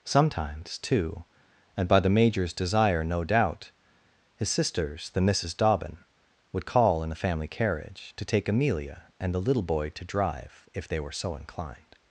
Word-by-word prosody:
Sometimes, 85 - +1
too, 80 - -1 0.5
and 95 - 0
by 95 +1 +8
the 95 0 +2
Major's 100 -5 +4
desire 95 -1 +2
no 85 +1 -2
doubt, 80 - +1 0.6
his - - -2
sisters, 75 - -2
the 95 - -1
Misses 95 -3 +2
Dobbin, 110 +2 +1 0.5
would - - -5
call 80 0 +4
in 80 - -5
the 80 - -6
family 80 -3 -2
carriage 80 - -4
to - - -7
take 105 -1 0
Amelia 105 - -1 0.2
and 90 -1 -3
the 90 - -1
little 125 +4 +2
boy 80 -4 -2
to 90 - -12
drive 90 -6 -4
if - - -8
they 80 - -3
were 75 -1 -8
so - - -5
inclined. - - -12
90 Hz, 170 wpm, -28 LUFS, 80-100 Hz, 0.6 s, by